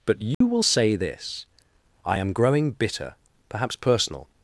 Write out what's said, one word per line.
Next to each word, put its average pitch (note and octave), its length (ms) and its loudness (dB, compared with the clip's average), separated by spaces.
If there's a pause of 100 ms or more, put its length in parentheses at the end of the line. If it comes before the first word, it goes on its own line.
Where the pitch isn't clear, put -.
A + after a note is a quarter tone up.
But G#2 160 0
you C3 260 0
will A#3+ 160 0
say A2 340 4
this - 500 -8 (600)
I F#2 140 0
am F#2+ 160 -2
growing C3+ 380 2
bitter, - 440 -6 (340)
perhaps A#2 260 -6
personal. G#2+ 520 0 (160)